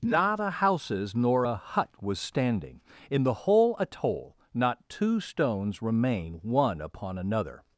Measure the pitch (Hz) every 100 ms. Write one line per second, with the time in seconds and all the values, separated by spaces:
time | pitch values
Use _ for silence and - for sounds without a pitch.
0 | 226 165 196 214 208 165 196 180 - 98
1 | 101 110 123 127 120 107 - - - -
2 | 98 98 - - 127 110 69 64 _ -
3 | - 139 131 110 - 214 233 226 185 -
4 | 127 80 - _ _ 120 123 - _ -
5 | 214 226 - - 139 101 101 101 113 113
6 | 127 107 82 82 104 127 131 82 76 -
7 | 95 92 95 110 78 60 _